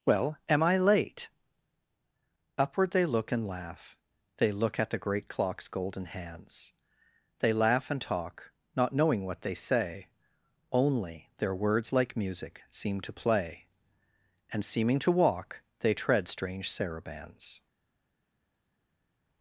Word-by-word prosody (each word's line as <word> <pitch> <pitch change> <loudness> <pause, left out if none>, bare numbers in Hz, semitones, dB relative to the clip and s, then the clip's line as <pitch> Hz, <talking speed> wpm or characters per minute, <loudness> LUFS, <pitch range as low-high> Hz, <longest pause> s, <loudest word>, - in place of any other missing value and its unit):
'Well, 155 +1 +2
am 150 0 +5
I 175 +3 +5
late?' 210 - +3 1.3
Upward 175 +7 +2
they 185 -2 +4
look 115 -8 -1
and 115 -3 0
laugh, 90 -3 -10 0.4
They - - +3
look 105 +1 -1
at 110 - +1
the - - -1
great 100 0 -3
clock's - - -2
golden 95 0 -5
hands, 85 -1 -7 0.7
They 115 - +3
laugh 110 +6 +3
and 140 -2 -2
talk, 85 -5 -5 0.2
not 125 +1 +2
knowing 145 -9 +3
what 90 -2 -7
they - - -3
say: - - 0 0.6
Only, 120 - 0
their 95 - -1
words 105 +5 +1
like 130 -2 +2
music 95 -4 -4
seem 100 -2 0
to - - -6
play; 90 -7 -1 0.8
And 105 -2 -1
seeming 115 +4 +3
to 140 +6 +4
walk, 175 0 +2 0.2
they 110 - +4
tread 105 -5 +2
strange 95 +1 -1
sarabands. 85 -5 -5
110 Hz, 130 wpm, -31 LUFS, 95-135 Hz, 1.3 s, am